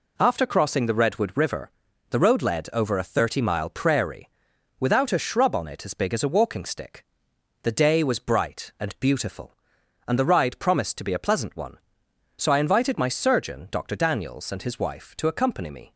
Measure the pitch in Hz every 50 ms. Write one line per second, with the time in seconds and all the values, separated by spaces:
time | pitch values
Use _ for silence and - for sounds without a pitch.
0 | _ _ _ - 170 233 - - 269 - - 190 156 - - 139 123 113 107 110
1 | 117 110 - - 104 92 - 135 156 151 - 73 60 - _ _ _ _ _ _
2 | _ _ - 120 151 214 262 233 143 104 85 82 78 - - 117 110 101 104 92
3 | 92 - - - 117 113 - 139 120 101 87 80 78 82 _ - - 165 156 131
4 | 98 80 65 50 - _ _ _ _ _ _ _ _ _ _ _ 131 131 196 247
5 | 277 - 208 165 - - - 220 262 220 - 92 82 78 71 - - 98 - -
6 | 101 92 110 110 - 135 151 202 226 - - 98 - - - - - - - -
7 | _ _ _ _ _ _ _ _ _ _ _ _ _ 120 110 - 151 151 160 165
8 | 160 135 120 - _ - 117 107 87 71 - - - - _ _ 107 101 - _
9 | - 135 139 131 - 98 - - - - _ _ _ _ _ _ _ _ _ _
10 | _ - 123 120 135 147 180 165 135 123 - _ - - 185 143 104 - - -
11 | 98 101 90 87 - - 214 165 120 - _ 82 73 64 - _ _ _ _ _
12 | _ _ _ _ _ _ _ - - 160 143 143 151 151 185 226 247 277 254 -
13 | 127 127 - - - 262 262 185 - - 67 67 87 101 - 90 - - 107 101
14 | 165 160 151 110 85 65 60 65 - - 98 101 - 127 - - 98 78 71 80
15 | - - - - - 156 - - 254 262 - - 90 76 71 64 57 - _